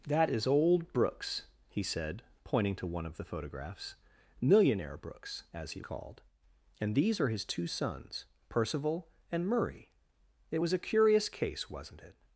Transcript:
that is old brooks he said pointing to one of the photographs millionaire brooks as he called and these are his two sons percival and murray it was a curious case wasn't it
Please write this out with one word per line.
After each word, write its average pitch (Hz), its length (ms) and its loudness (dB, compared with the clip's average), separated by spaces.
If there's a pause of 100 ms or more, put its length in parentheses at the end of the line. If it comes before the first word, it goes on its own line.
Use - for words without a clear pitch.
that 156 260 2
is 117 180 0
old 160 460 4
brooks - 540 0 (220)
he 98 140 -2
said 85 400 -4 (200)
pointing 101 340 2
to 95 100 -6
one 85 180 -4
of 80 120 -8
the - 60 -8
photographs 73 720 -8 (440)
millionaire 123 580 4
brooks - 460 -12 (100)
as 80 180 -8
he - 100 -10
called - 420 -10 (580)
and 107 160 0
these 196 240 2
are 143 80 4
his 110 160 -2
two 170 240 -4
sons - 580 -6 (220)
percival 151 600 -2 (200)
and 170 160 -2
murray 208 460 -2 (580)
it 160 100 -2
was 165 140 2
a 185 60 2
curious 214 500 4
case - 420 -4
wasn't 69 320 -12
it - 140 -20 (200)